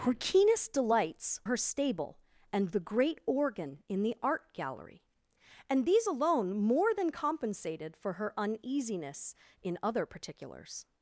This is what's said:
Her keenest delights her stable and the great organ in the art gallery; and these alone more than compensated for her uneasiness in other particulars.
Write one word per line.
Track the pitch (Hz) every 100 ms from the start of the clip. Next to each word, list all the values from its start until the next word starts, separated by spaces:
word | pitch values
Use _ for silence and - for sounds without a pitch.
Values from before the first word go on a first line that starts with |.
Her | 240
keenest | 247 - 370 415 453 -
delights | 277 233 226 165 - - -
her | 202 247
stable | - - 277 170 147 - _ _ _
and | 190 190
the | 196
great | 165 214 294 311 -
organ | 269 285 202 147 143 -
in | 196
the | 214 -
art | 254 320 _
gallery; | - 139 110 76 - _ _ _ _ - - -
and | 269
these | 254 415 440
alone | 262 311 311 185 202
more | 208 262 427
than | 415 339
compensated | - 294 320 220 196 175 160 156 -
for | 202
her | 180 208 -
uneasiness | 208 220 247 277 226 190 139 143 - - - _
in | 185 170
other | 214 226 160
particulars. | 165 - - 135 65 - - - _